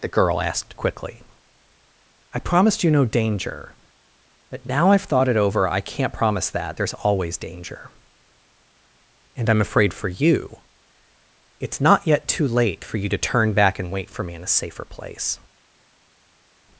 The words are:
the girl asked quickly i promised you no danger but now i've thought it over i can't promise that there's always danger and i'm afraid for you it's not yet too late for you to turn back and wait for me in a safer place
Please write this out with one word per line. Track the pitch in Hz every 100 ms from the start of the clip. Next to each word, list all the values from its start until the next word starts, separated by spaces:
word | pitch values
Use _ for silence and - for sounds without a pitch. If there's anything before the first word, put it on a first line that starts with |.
the | 113
girl | 110 90 85
asked | 85 - -
quickly | - - - - - - _ _ _ _ _ _ _ _ _ _
i | -
promised | - 175 208 -
you | 170
no | 147
danger | 127 120 110 104 - 73 - - _ _ _ _ _ _ _
but | 127
now | - 127 180
i've | 202
thought | - 131 131
it | 110
over | 101 104 92
i | 92
can't | - - 131
promise | - 113 101 -
that | 92 82
there's | 82 98
always | - 104 101 85 -
danger | - 87 87 - - _ _ _ _ _ _ _ _ _ _ _ _ _ _
and | - 113
i'm | 107
afraid | 104 110 104
for | - 98
you | 92 156 135 - - _ _ _ _ _ _ _ _ _ _
it's | 131 -
not | 143 175 -
yet | 151 -
too | - 139
late | 117 117 87
for | - 104
you | 98
to | 95
turn | - 120 110
back | 101 101 -
and | 87
wait | 98 92
for | -
me | 92
in | 85
a | 90
safer | - 85 -
place | - - - - - - _ _ _ _ _ _ _ _ _ _ _ _ _